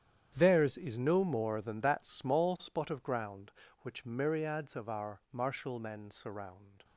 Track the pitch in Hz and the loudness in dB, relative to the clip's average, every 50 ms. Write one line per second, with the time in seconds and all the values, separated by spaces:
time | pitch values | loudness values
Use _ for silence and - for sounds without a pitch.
0 | _ _ _ _ _ _ - 131 165 185 185 165 151 131 - - 185 143 110 117 | _ _ _ _ _ _ 4 6 8 8 10 8 6 4 2 -4 -6 -6 -4 0
1 | 123 147 170 190 196 180 139 113 113 110 110 107 101 113 107 110 104 135 147 - | 2 4 4 4 4 2 0 0 0 0 -2 -2 -4 -4 -4 0 2 2 2 2
2 | - - - - - 127 135 156 170 180 180 - - - _ 165 147 139 160 127 | -2 -8 -8 -4 0 2 2 4 4 2 0 -4 -8 -6 _ -4 -4 -4 -6 -6
3 | _ - 127 117 110 104 101 98 98 - _ - - - - _ _ 127 - - | _ -2 -2 -2 -2 -6 -10 -12 -16 -18 _ -20 -20 -20 -20 _ _ -12 -10 -10
4 | - 120 113 123 143 151 160 156 156 156 151 156 151 - - 127 104 107 110 107 | -10 -6 -4 -2 0 0 0 0 -2 -2 -4 -6 -6 -8 -10 -8 -6 -6 -4 -4
5 | 104 104 104 - _ _ - 120 123 135 135 - - 135 123 117 110 110 107 104 | -4 -6 -8 -12 _ _ -4 -2 -2 -2 -2 -4 -6 -6 -6 -6 -6 -8 -8 -10
6 | 104 104 - - - 113 101 104 101 92 90 95 101 101 98 98 - _ _ | -12 -14 -14 -12 -12 -10 -8 -8 -10 -10 -14 -18 -20 -20 _ -20 -20 _ _